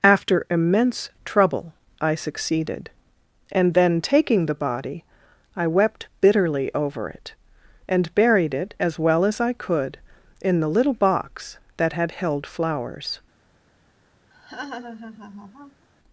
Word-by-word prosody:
After 195 -2 +5
immense 185 +8 +1
trouble 185 -5 +1 0.3
I 155 0 +1
succeeded, 160 0 -4 0.6
and 180 -2 +3
then, 175 -1 +4
taking 255 - +3
the 150 - -1
body, 140 +3 -5 0.5
I 170 -3 -1
wept 200 +6 +1
bitterly 180 -9 +3
over 145 -1 -3
it, - - -16 0.6
and 180 -2 0
buried 205 - +4
it 180 +10 -5
as 170 -1 -1
well 165 +3 +3
as 210 +3 0
I 240 +1 +1
could 160 - -3 0.4
in 180 -3 +1
the 155 - -1
little 250 - +3
box 195 -5 -1 0.2
that 165 -1 +1
had 170 0 -2
held 150 -6 -4
flowers. 165 -3 -5
175 Hz, 115 wpm, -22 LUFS, 160-200 Hz, 0.6 s, After